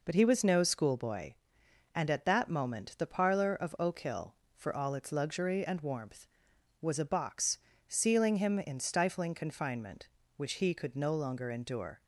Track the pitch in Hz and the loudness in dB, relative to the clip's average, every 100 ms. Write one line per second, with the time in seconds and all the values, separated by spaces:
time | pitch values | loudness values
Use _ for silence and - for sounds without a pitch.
0 | - 165 226 247 202 175 175 - 151 127 | 2 6 6 6 6 6 4 2 2 2
1 | 117 101 139 - _ _ _ _ _ 175 | -2 -4 -8 -14 _ _ _ _ _ -2
2 | 156 147 - 214 - 160 127 113 95 - | 0 2 4 2 2 -2 -2 -4 -10 -6
3 | 160 - 185 196 196 196 170 - 175 170 | -4 2 2 4 2 0 -4 -2 -4 -2
4 | 147 101 - _ _ _ - 135 139 139 | -6 -6 -8 _ _ _ -6 -2 -2 -4
5 | - 147 151 165 180 190 185 180 147 127 | -4 -2 -2 -2 -2 0 -2 -4 -4 -6
6 | 107 - - _ _ _ _ _ 160 147 | -8 -16 -20 _ _ _ _ _ -2 -2
7 | 147 180 131 - - - _ _ _ - | 0 -2 -2 -2 -2 -2 _ _ _ 0
8 | 220 226 220 208 202 202 160 131 - 180 | 4 4 4 2 2 0 -2 -6 -2 0
9 | 180 - 170 165 156 - 143 120 104 - | 0 0 -4 -4 -6 -4 -4 -4 -8 -14
10 | - _ _ - 143 - 185 165 139 131 | -18 _ _ -8 -8 0 0 0 -6 -2
11 | 147 156 139 127 123 120 120 120 90 - | -2 0 -2 -4 -4 -6 -4 -4 -6 -10